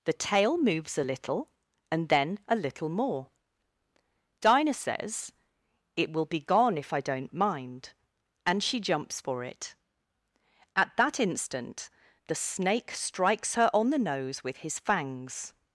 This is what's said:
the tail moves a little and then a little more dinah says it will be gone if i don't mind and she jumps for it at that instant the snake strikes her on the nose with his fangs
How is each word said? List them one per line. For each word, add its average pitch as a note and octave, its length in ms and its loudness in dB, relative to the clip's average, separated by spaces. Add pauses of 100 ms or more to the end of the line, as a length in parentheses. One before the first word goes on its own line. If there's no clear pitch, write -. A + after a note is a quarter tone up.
the D#3+ 80 2
tail G#3 440 4
moves F3 400 2
a D3 60 2
little C#3 480 -2 (420)
and E3 180 0
then D#3 380 2
a A#3+ 80 2
little D#3 340 -4
more F3 400 -2 (1120)
dinah C#4 360 6
says - 560 -6 (640)
it D#3+ 160 -2
will D#3+ 120 0
be D#3+ 140 -4
gone F#3+ 380 2
if D3 160 -6
i C#3+ 80 0
don't C3+ 320 -6
mind C3+ 640 -4 (520)
and F#3+ 160 2
she - 160 -2
jumps F3+ 400 -2
for B2 260 -6
it - 320 -12 (1000)
at - 220 0
that C4+ 200 4
instant - 720 -2 (400)
the D#3 80 -2
snake - 560 -2
strikes - 640 -2
her A#3 180 4
on A3 160 2
the C#4 180 2
nose C3+ 380 -4
with C3 140 -6
his - 200 -8
fangs C3+ 760 -4 (200)